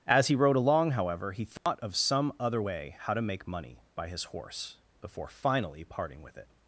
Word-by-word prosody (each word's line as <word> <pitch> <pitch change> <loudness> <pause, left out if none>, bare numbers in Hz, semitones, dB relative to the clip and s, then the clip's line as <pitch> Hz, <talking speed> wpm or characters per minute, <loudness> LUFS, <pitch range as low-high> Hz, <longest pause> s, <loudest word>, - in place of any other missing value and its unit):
As 135 -2 +7
he 145 - +5
rode 140 0 +6
along, 150 +5 +5
however, 90 -5 -2
he 110 +4 -6
thought 110 - -3
of 105 -6 -7
some 140 +5 +3
other 120 -2 0
way 100 -2 -5
how 105 - -2
to 115 - -1
make 95 -5 -5
money 80 -9 -9
by 85 - -7
his 90 -1 -5
horse, - - -9 0.2
before - - -10
finally 80 +3 -1
parting 85 - -8
with - - -19
it. - - -17
110 Hz, 205 wpm, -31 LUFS, 90-135 Hz, 0.2 s, As